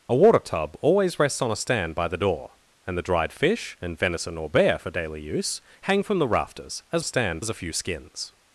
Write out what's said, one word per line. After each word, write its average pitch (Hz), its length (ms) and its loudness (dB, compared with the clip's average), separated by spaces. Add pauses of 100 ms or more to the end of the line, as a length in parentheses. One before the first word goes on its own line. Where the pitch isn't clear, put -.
A 117 60 2
water 175 240 8
tub 78 420 -4
always 185 380 2
rests 143 220 2
on 123 100 0
a 104 40 0
stand 87 400 -2
by 85 120 0
the 87 100 -2
door, 82 340 0 (340)
and 92 120 -4
the 87 40 0
dried 82 300 0
fish - 500 -2
and 87 160 -6
venison 85 400 -2
or 78 120 -6
bear 135 280 4
for 92 140 -8
daily 78 300 -6
use 90 400 -6 (220)
hang 196 200 2
from 196 160 -2
the 147 80 2
rafters, 76 640 -2
as 165 140 -2
stand 95 400 -2
as 107 100 -6
a 113 60 -4
few 82 180 -8
skins. - 600 -8 (220)